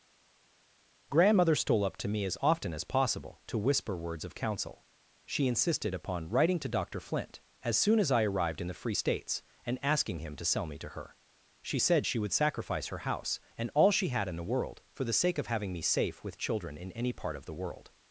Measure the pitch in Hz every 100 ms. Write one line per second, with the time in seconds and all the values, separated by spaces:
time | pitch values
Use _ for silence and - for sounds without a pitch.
0 | _ _ _ _ _ _ _ _ _ _
1 | _ 147 190 208 165 151 - 110 101 -
2 | 107 104 98 - 143 170 90 78 - 131
3 | 131 - 69 - - 113 107 139 - 90
4 | 85 82 90 - 117 101 - - _ _
5 | _ _ - - 131 117 - 151 101 87
6 | - 87 82 117 165 180 127 104 87 92
7 | - 147 - - _ _ 120 113 202 220
8 | 151 123 110 98 85 80 90 90 120 101
9 | - 95 - - _ _ - 127 143 151
10 | - 85 78 73 - - 82 73 78 -
11 | - - _ _ _ _ - 139 - 170
12 | 104 117 104 - 151 - - 85 - 90
13 | 135 92 - - _ - 117 151 190 -
14 | 170 120 95 82 85 127 76 - _ -
15 | 120 - 180 175 113 113 101 87 - -
16 | 101 - 98 - - 110 85 76 92 110
17 | 123 - 85 73 69 80 90 50 - _
18 | _